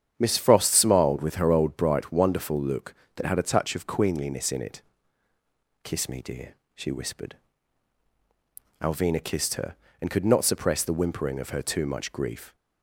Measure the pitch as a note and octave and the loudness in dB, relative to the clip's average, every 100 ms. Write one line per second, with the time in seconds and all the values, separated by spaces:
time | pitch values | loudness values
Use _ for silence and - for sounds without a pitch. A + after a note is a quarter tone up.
0 | _ _ A#2+ - - G#2+ - - A2 F#2+ | _ _ 0 2 6 6 8 4 6 6
1 | D2+ C#2+ D#2 F#2+ E2 D#2+ D#2 - E2 C#2+ | 6 2 -2 0 4 4 2 0 2 2
2 | - E2 F#2+ F2 - D2+ C#2 C2+ - _ | 0 2 2 2 -2 -2 -2 -4 -8 _
3 | _ - E2 F2+ - A2 - F2+ - - | _ -8 -2 -2 2 0 0 -8 -6 0
4 | G2+ D#2+ C#2+ C2+ - C2+ G#1 - _ _ | 0 0 -4 -6 -6 -6 -8 -12 _ _
5 | _ _ _ _ _ _ _ _ - - | _ _ _ _ _ _ _ _ -8 -6
6 | - B1+ - B1 - _ _ - - C2 | -6 -8 -10 -12 -14 _ _ -10 -8 -6
7 | - - - - _ _ _ _ _ _ | -8 -12 -16 -16 _ _ _ _ _ _
8 | _ _ _ _ _ - _ _ D#2+ D#2 | _ _ _ _ _ -20 _ _ -4 0
9 | F2+ D#2+ - D2+ - - - - _ _ | 0 0 -2 -4 -4 -4 -8 -12 _ _
10 | E2 G2 G2+ A#2+ - F2 F2+ D2+ - E2 | -4 -2 2 2 2 0 0 0 -2 0
11 | F2 - C#2+ C2+ C2 D2 - - D2 C2 | -2 -2 -4 -4 -6 -6 -4 -4 -2 -4
12 | - - B1+ A#1 - _ _ _ | -8 -6 -6 -6 -18 _ _ _